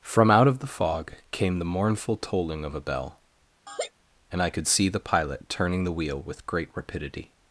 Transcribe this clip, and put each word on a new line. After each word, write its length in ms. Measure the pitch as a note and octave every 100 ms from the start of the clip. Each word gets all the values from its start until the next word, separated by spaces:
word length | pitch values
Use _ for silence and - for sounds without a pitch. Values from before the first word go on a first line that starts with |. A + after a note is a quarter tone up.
From 300 | - - A2
out 160 | G#2+ C3+
of 120 | C3
the 80 | C#3
fog 460 | - E2+ D#2+ - - _
came 300 | - F#2+ F2+
the 60 |
mournful 520 | E2+ F2+ G#2+ G#2+ - G#2+
tolling 480 | - F#2+ E2 D#2
of 100 | D2+
a 60 | C#2+
bell, 400 | C#2 C2 C2 - _ _ _ _ - - - _ _ _ _
and 80 | F2+
I 120 | F2
could 180 | - D#2
see 220 | - G2
the 100 | G2+
pilot 480 | - F2 D2+ C2 -
turning 380 | - F2+ F2+ F2+
the 60 |
wheel 280 | E2+ D#2 C#2+
with 260 | - D#2+ -
great 220 | F2 D#2
rapidity. 580 | - - D#2+ D2 - - _ _